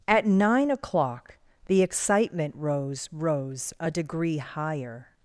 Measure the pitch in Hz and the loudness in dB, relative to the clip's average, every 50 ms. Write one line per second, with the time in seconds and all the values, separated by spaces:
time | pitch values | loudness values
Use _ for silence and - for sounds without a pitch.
0 | _ - 214 220 - 214 190 190 208 214 233 262 285 294 277 254 - - - 170 | _ 4 4 4 6 4 4 6 6 6 4 4 4 2 -2 -4 -4 -2 0 0
1 | 143 127 120 123 _ - - _ _ _ _ _ _ - 190 190 185 180 - - | 0 0 -4 -10 _ -20 -20 _ _ _ _ _ _ 2 4 4 4 2 0 -4
2 | - - 202 208 233 - - 170 151 147 - 143 151 151 143 143 139 139 139 135 | 0 2 2 2 2 0 0 -4 -4 -4 -4 -4 -2 -2 0 0 -2 -4 -6 -8
3 | - - 160 151 160 165 151 139 135 135 135 131 - - - _ 165 165 165 175 | -10 -12 -8 -2 0 0 0 0 -2 -6 -8 -8 -10 -10 -8 _ -6 -4 -2 -4
4 | 160 151 165 160 170 170 156 151 135 - - 156 151 156 156 143 127 120 113 120 | -4 -4 -4 -2 -2 -2 -2 -4 -6 -8 -8 -6 -4 -4 -4 -6 -6 -8 -12 -14
5 | 120 _ _ _ | -16 _ _ _